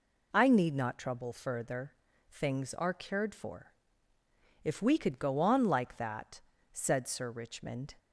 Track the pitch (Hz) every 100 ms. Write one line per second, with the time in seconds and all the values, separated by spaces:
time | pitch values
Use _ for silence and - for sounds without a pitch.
0 | _ _ _ 202 262 233 170 139 123 -
1 | 135 123 123 - 135 120 113 123 139 _
2 | _ _ _ - 147 135 131 - 175 180
3 | - 196 214 - 107 87 - _ _ _
4 | _ _ _ _ _ _ 156 - 214 311
5 | 196 131 143 139 185 269 220 131 123 -
6 | 113 107 - - _ _ _ - - 139
7 | 123 - 123 117 117 - - 120 139 -
8 | _